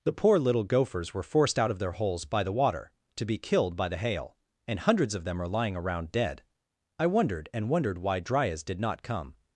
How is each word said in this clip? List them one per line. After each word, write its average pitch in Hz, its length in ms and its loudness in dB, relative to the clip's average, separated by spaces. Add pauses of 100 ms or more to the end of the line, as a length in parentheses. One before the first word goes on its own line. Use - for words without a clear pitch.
The 156 100 0
poor 208 260 6
little 123 240 4
gophers 98 500 0
were 95 80 -4
forced 147 380 2
out 113 100 4
of 104 80 -2
their 92 140 -2
holes 95 340 -2
by 107 160 0
the 95 100 0
water, 110 400 0 (260)
to 117 80 -4
be 107 120 -2
killed 101 380 0
by 92 120 -2
the 85 140 -4
hail, 101 340 -4 (320)
and 107 120 -4
hundreds 180 340 2
of 87 120 -6
them 87 140 -2
are 87 80 -4
lying 104 280 -2
around 85 360 -4
dead. 104 300 -2 (560)
I 160 80 0
wondered 165 480 0
and 110 160 -2
wondered 123 300 0
why 95 200 0
Dryas 98 440 -2
did 90 160 -6
not 107 240 -4
come 80 320 -6 (200)